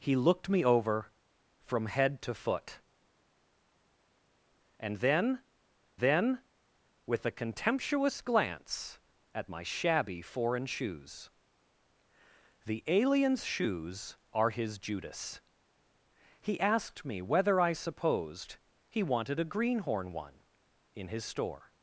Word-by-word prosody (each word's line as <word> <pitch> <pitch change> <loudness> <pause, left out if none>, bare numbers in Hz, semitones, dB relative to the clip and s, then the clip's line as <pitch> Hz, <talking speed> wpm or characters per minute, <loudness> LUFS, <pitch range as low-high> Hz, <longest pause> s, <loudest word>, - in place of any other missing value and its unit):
He 140 - +2
looked 175 +9 +4
me 190 -3 +4
over 110 -3 +4 0.5
from 120 -3 -2
head 135 +5 +2
to 120 - -3
foot, - - -4 2.0
and 105 -2 -5
then 185 - +3 0.6
then, 255 +2 +4 0.6
with - - -1
a - - -2
contemptuous 265 - 0
glance 235 -3 0 0.4
at - - -5
my - - -9
shabby 155 - +1
foreign 125 +7 -2
shoes 80 - -6 1.4
(the 110 0 -3
alien's 265 - +4
shoes 90 +1 -3
are 110 +1 +4
his 110 -2 -4
Judas), 100 -1 -6 1.0
he 210 -4 -3
asked 205 -4 +1
me 100 -9 -5
whether 190 - +4
I 175 -1 +5
supposed 155 - -2 0.3
he 220 -3 0
wanted 130 0 0
a 165 -1 -1
greenhorn 195 - 0
one 85 - -10 0.5
in 95 - -9
his 110 0 -5
store. - - -5
135 Hz, 110 wpm, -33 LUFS, -, 2.0 s, I